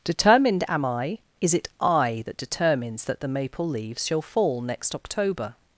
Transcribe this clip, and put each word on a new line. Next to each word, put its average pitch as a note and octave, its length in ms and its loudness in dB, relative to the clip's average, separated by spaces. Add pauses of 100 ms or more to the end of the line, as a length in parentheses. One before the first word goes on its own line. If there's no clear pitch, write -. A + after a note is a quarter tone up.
"Determined, G#3 640 6
am D3+ 180 0
I? B2+ 360 -2 (220)
Is E3+ 120 2
it - 140 0 (140)
I B2+ 440 2
that - 120 -10
determines B2+ 680 -2
that - 160 -6
the C#3+ 60 -6
maple C3+ 400 -4
leaves A2+ 400 -6
shall D#3+ 180 -2
fall D3+ 380 0
next B2 360 -6
October? F#3+ 580 -4 (240)